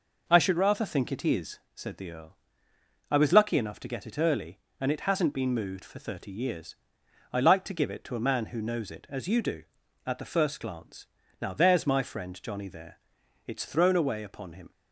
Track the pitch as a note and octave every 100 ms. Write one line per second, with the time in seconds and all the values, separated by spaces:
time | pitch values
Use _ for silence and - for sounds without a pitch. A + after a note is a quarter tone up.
0 | _ _ _ E3+ F3+ E3+ G3 G3+ G#3 C#3+
1 | A#2+ E3 E3 A2 E2 - _ - A2 F#2
2 | F#2 E2 D#2+ _ _ _ _ _ _ _
3 | _ D3 D3 G3 G#3 D3+ G#2+ G#2 A#2+ A2+
4 | G#2+ C#3+ E3 B2+ E2 - _ _ C3+ D3+
5 | - F#3+ E3+ C#3 C3 B2 G2 F#2+ - -
6 | - F#2 - G2 B2+ F2 E2+ - _ _
7 | _ _ _ B2+ C3+ F#3+ - F3 B2 G#2
8 | - A#2+ B2 B2+ A2 A#2+ A2 A#2 G#2 E2
9 | - C3+ B2 A#3 E3+ E2 - _ _ _
10 | - B2+ A#2+ F3 D3+ - - E2+ - -
11 | - _ _ _ G#2 F#2 F3+ F3+ C#3+ C3+
12 | C3 G#2+ F#2 F#2 - G#2 G2+ E2 E2 -
13 | _ _ _ _ - A2+ - C#3+ F3+ F3+
14 | C#3 G#2+ G#2 - F#2 E2+ E2+ _ _